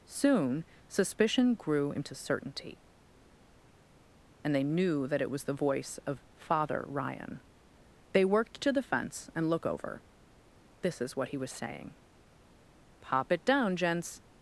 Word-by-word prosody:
Soon 165 - +2 0.2
suspicion 225 +5 +4
grew 145 -7 0
into 145 - -6
certainty, - - -5 1.6
and 150 -1 +1
they 135 - +3
knew 155 -1 +2
that 140 +1 0
it - - -2
was 140 -1 -4
the 135 - -2
voice 140 -1 -1
of 140 -3 -5
"Father" 155 -1 0
Ryan. - - -6 0.7
They 190 0 +7
worked 215 +4 +2
to 280 - +4
the 280 0 +2
fence - - -3
and 165 -1 +1
look 165 0 0
over. - - -5 0.8
This 180 -8 -2
is 120 +2 -5
what 130 -1 -2
he 145 - -6
was 130 -1 -5
saying: - - -9 1.1
"Pop 130 +5 0
it 175 -2 +2
down, 250 -9 +4
gents! 170 -1 -1
160 Hz, 140 wpm, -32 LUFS, 140-195 Hz, 1.6 s, They